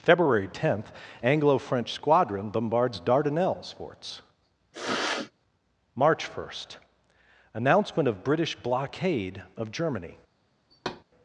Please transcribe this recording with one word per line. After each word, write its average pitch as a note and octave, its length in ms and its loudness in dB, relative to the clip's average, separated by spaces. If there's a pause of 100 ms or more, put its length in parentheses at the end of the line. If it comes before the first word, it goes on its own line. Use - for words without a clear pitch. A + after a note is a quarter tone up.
February C#3+ 460 6
tenth A2 440 -2 (300)
Anglo C#3+ 380 4
French A#2+ 340 -4
squadron A#2 560 2
bombards A#2 500 0
Dardanelles D3 760 0
forts. - 460 -14 (1700)
March D3 320 2
first - 520 -12 (760)
Announcement D3 520 2
of F#2+ 160 -2
British D#3 320 0
"blockade" B2 880 -4 (120)
of A2+ 140 -8
Germany. A#2 480 -6 (1080)